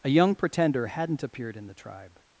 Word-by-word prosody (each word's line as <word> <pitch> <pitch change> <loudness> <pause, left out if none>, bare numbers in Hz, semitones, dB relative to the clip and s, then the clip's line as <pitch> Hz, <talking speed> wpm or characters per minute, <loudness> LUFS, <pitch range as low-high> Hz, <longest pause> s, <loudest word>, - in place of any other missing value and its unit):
A 135 - -1
young 175 +7 +6
pretender 165 -10 0
hadn't 160 +2 -4
appeared 115 -3 -9
in 105 -1 -15
the 95 - -18
tribe. 95 -3 -18
135 Hz, 200 wpm, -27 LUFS, 105-165 Hz, -, young